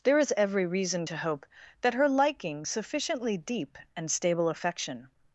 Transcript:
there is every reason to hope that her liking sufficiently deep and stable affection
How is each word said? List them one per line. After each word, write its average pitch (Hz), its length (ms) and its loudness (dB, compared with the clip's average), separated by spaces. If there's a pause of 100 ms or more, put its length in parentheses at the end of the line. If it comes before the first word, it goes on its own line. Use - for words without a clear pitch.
there 277 140 6
is 294 160 4
every 202 300 2
reason 175 420 -2
to 160 100 -8
hope 151 280 -4 (380)
that 240 140 2
her 285 120 4
liking 269 580 0
sufficiently 233 760 -4
deep 170 400 -6 (180)
and 160 160 -6
stable 170 380 2
affection 143 580 -6 (260)